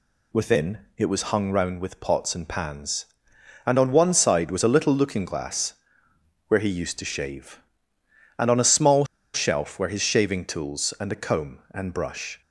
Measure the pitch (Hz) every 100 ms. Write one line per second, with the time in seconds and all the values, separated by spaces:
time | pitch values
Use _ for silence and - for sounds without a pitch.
0 | _ _ _ 107 - 95 80 107 - -
1 | 95 95 - 107 98 98 92 90 92 -
2 | - 80 - 87 82 95 80 73 73 -
3 | - _ _ _ - - - 127 131 139
4 | 180 175 - 87 82 90 113 127 - 139
5 | 139 113 87 73 62 - - _ _ _
6 | _ _ _ _ _ 107 104 90 85 -
7 | 78 - 69 69 - - _ _ _ _
8 | _ _ _ - 117 120 120 - 147 143
9 | 143 _ _ - - 76 73 - 92 101
10 | - 120 101 92 85 85 73 73 - -
11 | 98 104 - 95 73 62 _ 95 95 87
12 | 67 - - - _